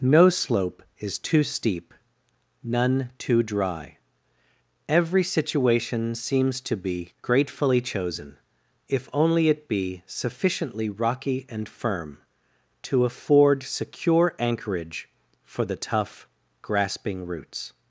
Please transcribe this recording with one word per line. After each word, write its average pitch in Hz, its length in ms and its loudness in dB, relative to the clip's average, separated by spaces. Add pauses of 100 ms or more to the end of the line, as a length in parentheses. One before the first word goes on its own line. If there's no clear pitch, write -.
No 156 260 8
slope 98 520 -2 (160)
is 101 220 -8
too 151 240 2
steep, - 500 -4 (680)
none 123 560 0
too 120 240 2
dry; 95 540 -4 (920)
every 170 340 2
situation 120 920 0
seems 131 460 0
to - 140 -2
be 90 460 -6
gratefully 131 600 2
chosen, 85 560 -6 (520)
if 127 240 -2
only 165 340 2
it 151 200 0
be 92 400 -4
sufficiently 117 840 -4
rocky 127 600 -2
and 110 200 -8
firm 82 480 -4 (640)
to 123 240 2
afford 143 560 4
secure 165 800 0
anchorage 104 680 -4 (380)
for - 200 -2
the 95 100 -2
tough, - 520 -4 (360)
grasping 98 640 -2
roots. - 460 -10 (160)